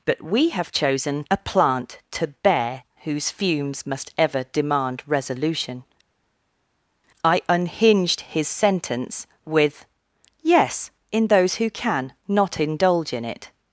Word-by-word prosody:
But 485 0 -1
we 290 +9 +2
have 175 - -4
chosen 145 +1 0
a 195 - +3
plant 130 -13 0
to 165 - -1
bear 135 -6 0 0.2
whose 150 -1 -2
fumes 145 -8 -2
must 135 -1 -6
ever 140 -5 +1
demand 135 -2 -1
resolution," 135 -2 -2 1.4
I 165 +2 +4
unhinged 180 +2 +3
his 155 -2 -3
sentence 170 - -1 0.2
with," 155 -2 +1 0.6
Yes, 340 +1 +3 0.2
in 220 +1 +2
those 185 -4 +4
who 225 0 0
can 135 - -3
not 200 -2 +1
indulge 160 +2 +1
in 120 -1 -5
it. 115 - -10
155 Hz, 120 wpm, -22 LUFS, 135-190 Hz, 1.4 s, I